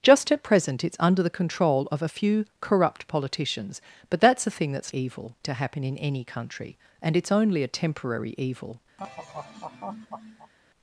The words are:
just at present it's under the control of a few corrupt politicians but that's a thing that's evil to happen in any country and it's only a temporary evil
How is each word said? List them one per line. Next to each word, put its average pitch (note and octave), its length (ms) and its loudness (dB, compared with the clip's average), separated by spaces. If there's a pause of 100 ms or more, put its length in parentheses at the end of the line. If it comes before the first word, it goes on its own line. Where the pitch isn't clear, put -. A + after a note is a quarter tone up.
just - 280 6
at D4 100 2
present D3+ 420 2
it's - 160 -4
under F3+ 220 4
the F3 80 0
control D#3 600 2
of D3+ 100 -2
a D#3+ 80 -2
few G#3 360 0 (140)
corrupt - 480 2
politicians C3+ 760 -6 (280)
but E3+ 100 -2
that's B3+ 280 6
a G3+ 40 0
thing D3 200 -2
that's - 220 -8
evil B2+ 480 -6
to C#3 140 -6
happen C3+ 280 -4
in C3+ 140 -4
any C#3 260 -4
country - 540 -10 (240)
and E3 160 0
it's - 140 0
only G3 320 4
a B2 40 -2
temporary A#2+ 720 -4
evil B2 440 -6 (2000)